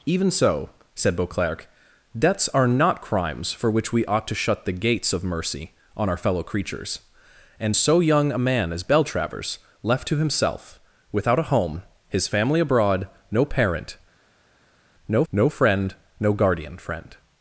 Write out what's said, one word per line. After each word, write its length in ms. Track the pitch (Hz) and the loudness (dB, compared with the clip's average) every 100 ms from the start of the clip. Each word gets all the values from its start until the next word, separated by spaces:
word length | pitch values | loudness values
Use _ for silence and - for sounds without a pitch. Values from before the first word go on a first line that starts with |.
"Even 260 | - 180 190 | 0 0 2
so," 380 | - 117 76 - _ _ | 4 2 2 -6 _ _
said 200 | - - | -2 -2
Beauclerc, 540 | 85 90 - 85 82 - _ _ _ _ - | 0 -2 -2 -2 -4 -12 _ _ _ _ 0
"debts 320 | 151 196 - | 0 2 0
are 180 | 139 127 | 2 2
not 340 | 123 170 - | 4 2 0
crimes 500 | - 104 85 62 - | -2 -2 -2 -4 -6
for 180 | - 117 | -2 0
which 240 | 110 - | 0 0
we 120 | 117 | -2
ought 220 | 110 107 - | 0 -2 -2
to 80 | |
shut 300 | 107 - 104 | -4 -2 -2
the 60 | - | -2
gates 420 | 90 113 117 - | -2 0 0 0
of 100 | 90 | -2
mercy 500 | 90 82 - 71 78 _ _ | -2 -2 -4 -6 -10 _ _
on 140 | - 104 | -4 -2
our 80 | 87 | 0
fellow 260 | 104 90 | 0 -2
creatures 580 | - 104 92 - - - _ _ - - - _ | -2 -4 -4 -8 -8 -8 _ _ -20 -20 -20 _
and 180 | 110 | -2
so 240 | 104 - 170 | 2 4 4
young 320 | 160 151 147 | 4 4 2
a 80 | 117 | 0
man 320 | 123 127 85 | 0 0 0
as 140 | 85 | -4
Beltravers, 760 | - 151 143 90 82 50 - - _ _ | 2 2 2 -2 -4 -6 -10 -10 _ _
left 240 | 104 127 - | -2 -2 0
to 80 | |
himself, 640 | 151 151 - 90 50 - - _ _ _ | 0 0 0 0 -2 -16 -20 _ _ _
without 300 | 104 120 127 | -2 2 0
a 80 | 147 | 2
home, 340 | 131 87 78 - _ _ | 0 0 -6 -12 _ _
his 220 | 98 - | -2 0
family 320 | 104 117 160 | 0 2 0
abroad, 480 | 156 127 101 95 95 _ _ | 2 2 2 0 -4 _ _
no 140 | 107 | 0
parent, 520 | 147 - 107 82 - - _ _ _ _ _ _ _ _ _ _ - | 0 2 0 -2 -8 -18 _ _ _ _ _ _ _ _ _ _ -2
no 180 | 107 160 | -2 0
no 200 | 101 131 | 2 0
friend 460 | - 120 98 95 - _ _ | 4 2 2 -2 -6 _ _
no 140 | 104 | 0
guardian 440 | 104 98 85 78 90 | 2 2 0 -6 -12
friend." 400 | - 82 - - _ _ | -10 -10 -12 -20 _ _